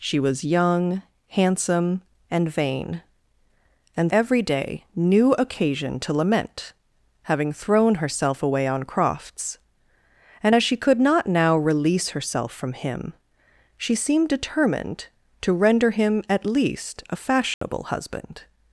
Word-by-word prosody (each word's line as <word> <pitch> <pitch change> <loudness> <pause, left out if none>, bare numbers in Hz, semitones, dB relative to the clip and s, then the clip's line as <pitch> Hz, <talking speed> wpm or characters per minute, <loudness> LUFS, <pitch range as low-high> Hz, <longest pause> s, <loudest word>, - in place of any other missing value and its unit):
She 150 - 0
was 135 -1 -1
young, 175 +3 +1 0.2
handsome 185 -1 +1 0.3
and 170 -1 0
vain; 130 - -4 0.9
and 170 +1 0
every 230 +3 +3
day 145 -8 -3
new 200 +9 +4
occasion 150 - -2
to 155 - -4
lament 180 +10 -1 0.5
having 150 -2 -1
thrown 215 +6 +3
herself 140 -3 -2
away 135 -2 0
on 130 0 -2
Crofts: - - -3 0.9
and 215 +2 +6
as 235 -1 +6
she 250 +1 +2
could 265 +1 +3
not 295 +1 +4
now 165 -3 +4
release 160 +3 +1
herself 120 -5 -4
from 130 -2 -8
him, - - -7 0.6
she 235 - -1
seemed 300 +8 +2
determined 300 +2 -2 0.4
to 190 - +1
render 225 +5 +4
him 215 -1 +1
at 195 0 0
least 270 +6 -2
a - - -4
fashionable 260 -2 -2
husband. - - -9
175 Hz, 130 wpm, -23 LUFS, 150-225 Hz, 0.9 s, and